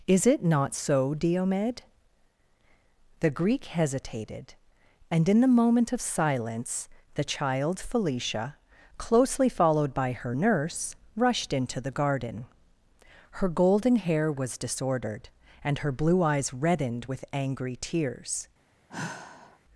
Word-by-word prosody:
Is 185 -1 +5
it 265 +6 +5
not 145 -5 +2
so, 135 -1 +1
Diomed?" 185 +8 0 1.4
The 165 - +3
Greek 195 - 0
hesitated, 135 -9 -5 0.5
and 165 +2 +3
in 215 +4 +7
the 260 - +6
moment 235 -1 +5
of 250 - -2
silence 120 -7 -2 0.3
the 150 - -1
child, 145 +5 -2
Felicia, 130 - -3 0.4
closely 250 +2 +4
followed 155 - +3
by 130 -1 -1
her 120 0 -6
nurse, 170 - 0 0.2
rushed 245 -5 +1
into 130 -2 -2
the 135 - -6
garden. 125 -5 -2 0.9
Her 195 - -2
golden 195 +8 +4
hair 155 -5 0
was 130 -6 -5
disordered, 125 - -4 0.3
and 145 -1 -1
her 150 -1 -2
blue 165 +7 +2
eyes 145 -4 +1
reddened 130 -5 -1
with 130 -1 -8
angry 135 -2 -4
tears. 150 -8 -4
150 Hz, 120 wpm, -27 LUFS, 130-185 Hz, 1.4 s, in